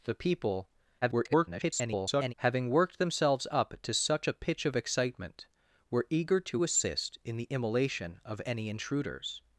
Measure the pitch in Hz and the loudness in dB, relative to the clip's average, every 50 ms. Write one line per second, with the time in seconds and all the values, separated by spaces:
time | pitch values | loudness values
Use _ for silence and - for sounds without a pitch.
0 | _ - 110 _ - 175 175 - - 107 95 95 95 _ _ _ _ _ _ _ | _ -6 -6 _ 0 0 0 0 0 -2 -2 -2 -6 _ _ _ _ _ _ _
1 | 123 123 120 117 117 - - 160 165 - 175 - - 123 - - 120 113 107 98 | 0 2 2 2 2 4 4 4 4 2 -4 -2 -2 -2 0 0 -2 0 0 0
2 | 95 98 - 143 139 123 120 - - 123 120 127 127 120 123 160 185 180 - _ | 0 2 2 2 2 0 -2 0 0 2 2 2 0 4 4 4 4 2 0 _
3 | 185 175 - - 160 143 135 127 - - 151 135 117 - - - - - 113 - | -2 0 2 2 4 4 2 2 0 0 0 0 0 0 -4 -10 -6 -2 -2 0
4 | - - 156 151 - 156 - _ - - 160 - - 151 127 120 - - - - | 0 0 0 0 0 -4 -4 _ -2 -4 -2 0 -2 0 0 0 -2 0 0 0
5 | 127 127 - - 92 85 - - - _ _ _ _ _ _ _ _ _ 120 120 | 0 0 -2 -8 -12 -12 -12 -18 -20 _ _ _ _ _ _ _ _ _ 0 0
6 | - _ 160 160 170 160 190 190 180 - - 175 175 165 - - - 95 76 - | 0 _ 0 0 2 2 2 0 0 -2 0 0 0 2 2 0 0 0 -2 -4
7 | - - - - _ 120 113 117 120 _ 139 131 120 110 110 123 135 131 - - | -6 -8 -12 -10 _ -6 -6 -6 -4 _ -2 -2 0 2 2 2 2 2 0 -6
8 | 95 85 85 - _ 113 110 101 - - 120 113 110 107 104 107 - - 135 143 | -6 -8 -10 -12 _ -10 -8 -6 -4 -4 -4 -4 -4 -4 -6 -6 -4 -2 -2 -2
9 | 139 - 64 69 - - - - _ _ _ | -2 -4 -6 -6 -8 -10 -10 -10 _ _ _